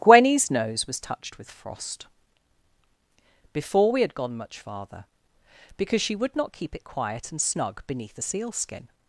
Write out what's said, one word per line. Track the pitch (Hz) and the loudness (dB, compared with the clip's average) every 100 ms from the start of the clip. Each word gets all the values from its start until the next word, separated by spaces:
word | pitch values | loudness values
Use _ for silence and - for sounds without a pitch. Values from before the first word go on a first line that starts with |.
Gwenny's | 208 233 262 285 - | 12 10 10 2 0
nose | 127 110 110 - | 0 -2 -6 -8
was | - | -10
touched | - - - - | -10 -10 -12 -16
with | - | -20
frost, | - - 95 - - - _ _ _ _ _ _ _ _ _ _ _ _ _ _ | -18 -16 -12 -12 -12 -16 _ _ _ _ _ _ _ _ _ _ _ _ _ _
before | 151 - 196 214 | -8 0 2 4
we | 262 | 2
had | 196 | 0
gone | - 123 | -2 -8
much | 117 107 - | -8 -12 -14
farther, | - 101 98 90 - _ _ _ _ - - - | -12 -12 -12 -16 -20 _ _ _ _ -20 -20 -8
because | 196 220 | -2 0
she | - | -2
would | 208 262 302 | -4 -4 -4
not | - | -6
keep | - 160 | -8 -12
it | - | -12
quiet | - - 110 113 - | -12 -6 -6 -6 -10
and | 156 | -6
snug | - - 110 95 | -4 -4 -6 -8
beneath | - 131 107 | -10 -10 -10
the | - | -12
sealskin. | - 196 233 - - - 120 _ | -8 -8 -8 -8 -10 -12 -18 _